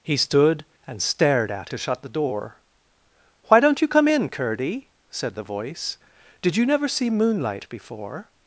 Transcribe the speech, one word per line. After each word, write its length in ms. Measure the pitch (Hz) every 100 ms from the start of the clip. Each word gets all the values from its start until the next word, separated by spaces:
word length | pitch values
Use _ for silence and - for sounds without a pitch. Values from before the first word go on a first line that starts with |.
He 140 | - 143
stood 480 | - 143 151 156 - _ -
and 140 | 110
stared 500 | - - 147 131 107
at 200 | 101 -
to 80 | 117
shut 260 | - 127
the 60 | 120
door. 480 | 135 143 104 110 - _ _ _ _ _ _ _ _
'Why 160 | - 226
don't 200 | 294 285
you 60 | 302
come 200 | 302
in, 240 | 302 302 165
Curdie?' 580 | - 123 110 135 240 _ _ _
said 240 | - 123
the 80 | 101
voice. 540 | 98 101 120 165 - - _ _ - _
'Did 160 | 180 175
you 80 |
never 220 | 240 294 285
see 220 | - 240
moonlight 580 | 214 226 214 120 101 -
before?' 580 | 117 - 107 101 143 214 _